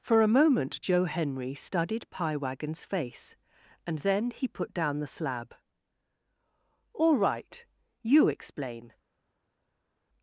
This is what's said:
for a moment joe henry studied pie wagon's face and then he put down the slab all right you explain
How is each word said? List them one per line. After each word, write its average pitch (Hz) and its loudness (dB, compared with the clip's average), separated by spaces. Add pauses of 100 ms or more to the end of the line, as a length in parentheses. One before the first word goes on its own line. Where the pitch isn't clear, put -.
for 226 4
a 214 4
moment 233 4
joe 180 2
henry 139 -4
studied 175 -4
pie 156 -4
wagon's 139 -6
face - -6 (500)
and 160 -4
then 202 0
he - -4
put - -6
down 151 -2
the 147 -4
slab 123 -6 (1500)
all 320 4
right 139 -2 (360)
you 240 6
explain 120 -6 (1300)